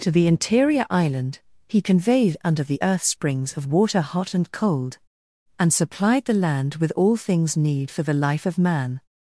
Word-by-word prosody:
To 185 - -1
the 175 0 +4
interior 240 - +3
island 135 -6 -1 0.3
he 215 +1 +2
conveyed 195 +1 +2
under 155 -3 0
the 140 0 -4
earth 190 -2 0
springs 135 0 -1
of 145 -1 -6
water 205 +2 +3
hot 180 +5 -4
and 175 -3 -1
cold, 135 - -2 0.6
and 170 -4 +3
supplied 205 - +1
the 240 - 0
land 150 -7 -1
with 160 -1 -1
all 210 +5 +3
things 165 -8 -1
need 145 -3 -1
for 170 - -4
the 155 0 -2
life 145 +4 -1
of 180 -1 -3
man. 145 -8 -1
170 Hz, 180 wpm, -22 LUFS, 145-195 Hz, 0.6 s, the